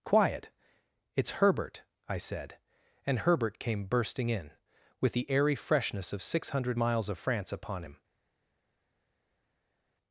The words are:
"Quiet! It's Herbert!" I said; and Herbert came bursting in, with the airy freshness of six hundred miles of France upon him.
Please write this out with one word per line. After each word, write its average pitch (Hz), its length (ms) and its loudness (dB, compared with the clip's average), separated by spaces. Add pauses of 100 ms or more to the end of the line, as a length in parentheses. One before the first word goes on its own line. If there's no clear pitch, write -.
"Quiet! 165 460 4 (640)
It's - 160 2
Herbert!" 135 520 2 (240)
I 98 100 -2
said; 80 400 -6 (480)
and 127 140 0
Herbert 123 400 2
came 104 260 -2
bursting 117 440 -2
in, 87 220 -4 (480)
with - 160 2
the 123 180 -2
airy 143 240 2
freshness - 580 0
of 101 100 -4
six - 280 0
hundred 123 280 -2
miles 117 340 0
of 95 80 -4
France 113 340 -2
upon 92 320 -6
him. 73 160 -14 (2250)